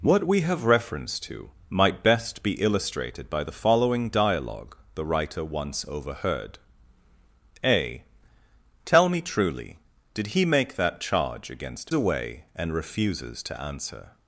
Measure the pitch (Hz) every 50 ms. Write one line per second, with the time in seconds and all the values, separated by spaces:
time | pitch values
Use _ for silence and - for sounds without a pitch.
0 | - 139 180 202 156 165 196 202 160 170 180 143 113 113 117 117 - - 85 73
1 | 62 57 - - - - 57 53 - - - - - - 92 95 95 95 90 -
2 | - 110 117 113 - - - - - 104 92 - 95 107 104 98 - - - -
3 | 64 60 - - 65 - 76 76 73 71 67 - - 110 113 117 123 123 123 120
4 | 120 110 - 107 104 104 92 76 65 55 53 52 53 - - - - - - -
5 | 80 78 80 78 78 76 - 85 80 78 76 76 71 73 73 - - 73 73 76
6 | 64 71 69 - - 95 78 60 52 50 - - _ _ _ _ - - _ _
7 | _ _ _ _ _ _ _ _ _ _ _ - - 143 120 87 69 58 60 -
8 | - _ _ _ _ - _ _ _ _ _ _ _ _ _ _ _ - 170 165
9 | 180 180 180 170 170 - - 110 98 85 69 62 57 50 - - _ _ _ _
10 | _ _ _ - 104 107 - 185 185 170 156 139 127 - - - 90 85 - -
11 | - - 98 90 73 64 60 55 - - 62 64 71 64 62 - - - 160 156
12 | 117 92 78 65 60 58 58 69 - _ _ - 85 82 78 80 78 - - 110
13 | 107 104 87 71 67 58 57 - - - - 58 69 73 71 69 - - - 53
14 | 50 50 _ _ _